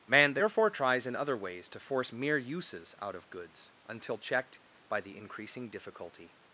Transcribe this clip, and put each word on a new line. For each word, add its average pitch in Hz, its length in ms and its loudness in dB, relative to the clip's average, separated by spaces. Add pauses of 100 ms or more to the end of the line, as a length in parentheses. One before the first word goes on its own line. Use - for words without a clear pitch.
Man 143 260 8
therefore 214 360 4
tries 127 380 2
in 120 80 -2
other 139 220 0
ways 90 320 -8
to 110 100 -12
force 131 320 -2
mere 139 280 0
uses 127 640 -8
out 98 140 -6
of 87 160 -16
goods, 87 420 -14 (140)
until 113 320 -6
checked - 400 -2 (300)
by 104 120 0
the 98 160 -14
increasing 107 540 -10
difficulty. 90 680 -14 (180)